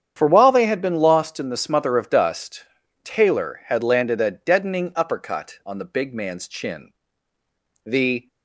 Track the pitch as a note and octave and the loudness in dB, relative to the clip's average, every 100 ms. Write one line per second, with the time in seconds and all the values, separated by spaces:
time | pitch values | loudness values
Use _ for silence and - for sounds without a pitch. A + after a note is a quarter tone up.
0 | _ - D3+ F#3 C4 B3+ A3+ G3+ F#3 E3 | _ 0 4 6 6 6 0 -2 -2 2
1 | D#3 D#3+ D#3 - C3+ A#2+ - D3+ C#3 B2 | 4 4 0 -10 -8 -8 -2 -2 2 -2
2 | G#2 C3 E2+ - - - _ _ _ _ | 2 2 2 -4 -16 -20 _ _ _ _
3 | - - G#3 A#2+ D#2 - - A#2+ A#2 B2 | -10 0 2 2 -4 -10 -4 -2 2 0
4 | A#2+ A2 G#2+ F#2 - F#3+ F#3+ F#3 F3 E3+ | 0 0 -2 -4 0 0 0 -4 -4 -4
5 | E3 - - E2 - - G2 G2+ F2+ C3 | -4 -4 -6 -8 -8 -18 -14 -12 -6 -6
6 | C3+ A2+ G2 F2+ - - A2+ D#2+ - _ | -6 -8 -8 -10 -14 -10 -10 -10 -16 _
7 | _ _ _ _ _ _ _ _ A2 C3+ | _ _ _ _ _ _ _ _ -4 -2
8 | B2+ B2 _ _ | 0 -4 _ _